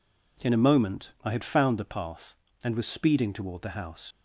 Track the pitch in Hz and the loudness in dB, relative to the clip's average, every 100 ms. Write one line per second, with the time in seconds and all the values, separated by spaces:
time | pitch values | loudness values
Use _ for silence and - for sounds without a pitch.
0 | _ _ _ _ 127 117 131 147 101 95 | _ _ _ _ 0 4 6 6 4 -4
1 | - _ 110 113 - 156 139 107 98 104 | -12 _ -4 -4 0 2 2 0 -4 -6
2 | 82 82 - _ _ _ 123 113 - - | -8 -10 -18 _ _ _ -4 -4 -4 0
3 | 160 147 110 98 95 87 101 98 85 85 | 2 2 0 -4 -8 -8 -10 -8 -10 -14
4 | - _ | -20 _